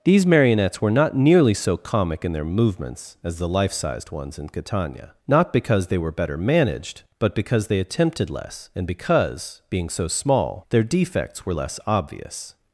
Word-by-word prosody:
These 190 +3 +6
marionettes 115 - +4
were 105 - +2
not 145 +8 +3
nearly 140 -3 +6
so 100 - -1
comic 85 -3 -3
in 90 - -2
their 75 -2 -5
movements 90 - -3
as 85 0 -6
the 90 0 -4
life 95 +2 0
sized 100 0 -5
ones 70 -2 -10
in 75 +1 -11
Catania, - - -7
not 150 +6 +4
because 110 -7 +1
they 95 - -1
were 80 -1 -4
better 80 -3 -4
managed, - - 0 0.2
but - - 0
because 110 -3 -1
they 105 -2 0
attempted 165 - -1
less - - -11
and 90 - -6
because, 90 0 -1
being 90 -3 -4
so - - -3
small, - - 0
their 115 - +5
defects 170 +10 -2
were - - -3
less - - -6
obvious. - - -4
100 Hz, 180 wpm, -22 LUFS, 85-130 Hz, 0.2 s, These